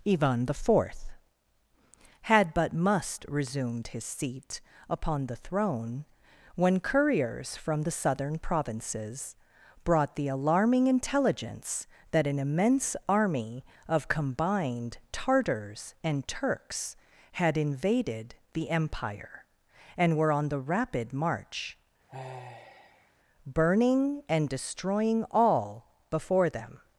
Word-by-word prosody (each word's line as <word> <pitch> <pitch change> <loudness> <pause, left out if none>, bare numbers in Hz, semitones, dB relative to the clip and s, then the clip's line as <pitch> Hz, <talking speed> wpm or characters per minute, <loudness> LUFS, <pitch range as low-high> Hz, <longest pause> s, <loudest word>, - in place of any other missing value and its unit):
Ivan 140 -10 +3
the 145 - -1
Fourth. 225 +9 +2 1.2
had 210 -8 +6
but 165 -2 +1
must 190 +2 +1
resumed 130 -5 -3
his 115 -2 -9
seat 130 +3 -6 0.3
upon 145 -5 -3
the 120 - -7
throne 135 - -3 0.5
when 180 +1 +4
couriers 245 - +1
from 155 -1 -2
the 170 - -2
southern 140 +1 -1
provinces 115 -6 -4 0.5
brought 160 -4 +3
the 145 -1 -2
alarming 180 - +4
intelligence 265 +2 0 0.3
that 155 -2 +3
an 140 0 -1
immense 195 - +2
army 135 - +1 0.2
of 160 -4 0
combined 135 - -1
Tartars 125 - -1
and 145 -5 -2
Turks - - -4 0.4
had 165 -3 +2
invaded 145 - -1 0.2
the 160 -1 -4
empire 135 - -4 0.5
and 170 -3 +3
were 155 0 +4
on 145 0 +1
the 145 -1 -2
rapid 135 - -2
march, 160 +5 -3 1.7
burning 245 - +3
and 155 -2 +1
destroying 205 - -1
all 120 - +3 0.2
before 180 +3 +2
them. 115 -6 -11
155 Hz, 105 wpm, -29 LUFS, 130-190 Hz, 1.7 s, had